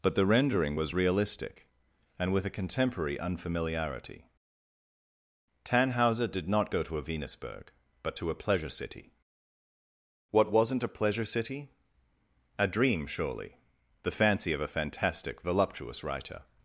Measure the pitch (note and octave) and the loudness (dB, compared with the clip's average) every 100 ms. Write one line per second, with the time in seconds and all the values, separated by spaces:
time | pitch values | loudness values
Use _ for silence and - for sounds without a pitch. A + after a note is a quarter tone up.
0 | F#2+ F2+ G2 A#2 C#3+ G#2 D2 D2 D#2 F2 | 4 4 6 6 4 2 2 0 0 4
1 | F#2 F#2+ G2+ - - - _ _ _ _ | 4 4 2 -2 -8 -10 _ _ _ _
2 | _ - F2+ F#2+ F#2+ - F#2 - B2+ F#2+ | _ -4 2 2 0 -4 -4 0 0 0
3 | D2+ C#2+ E2 E2+ F2 E2+ E2 D#2+ D#2 B1 | -2 -2 -4 -4 -2 -2 0 -2 -4 -6
4 | - - - _ _ _ _ _ _ _ | -12 -18 -20 _ _ _ _ _ _ _
5 | _ _ _ _ _ _ - B2 C3 A#2+ | _ _ _ _ _ _ 0 2 2 2
6 | A#2+ A2+ A2+ F#2 E2 G#2 G2 F#2 D#2 D#2 | 2 2 -2 -2 0 0 2 -2 -2 -4
7 | D2 D#2+ C2+ - B1+ G1+ - _ _ _ | -4 -6 -6 -8 -10 -12 -16 _ _ _
8 | D#2+ - E2+ D#2 - F#2+ D2+ - B1+ - | -8 -4 -4 -4 0 0 0 -6 -8 -12
9 | - _ _ _ _ _ _ _ _ _ | -18 _ _ _ _ _ _ _ _ _
10 | _ _ _ G#2+ G2 G#2+ A#2 C3 A2+ - | _ _ _ 2 4 4 2 0 -4 0
11 | G#2+ G#2+ A2 A#2 A2 C3+ C#3+ _ _ _ | 0 0 -2 -2 -4 -8 -12 _ _ _
12 | _ _ _ _ _ - G2+ G2 C3+ F2 | _ _ _ _ _ -2 -2 2 2 0
13 | C#2+ - D2+ A1+ G1+ _ _ _ _ _ | -4 -4 -4 -4 -10 _ _ _ _ _
14 | F#2+ - G#2+ G2 F2+ D2 D2+ E2 D2+ - | -6 2 2 4 0 -2 -2 -2 -4 -2
15 | F#2 - - - F2+ F2+ F#2+ - A#1 B1+ | -2 -2 -8 -6 0 2 2 -2 -10 -8
16 | D2 C#2 - G1+ - _ | -6 -6 -8 -14 -18 _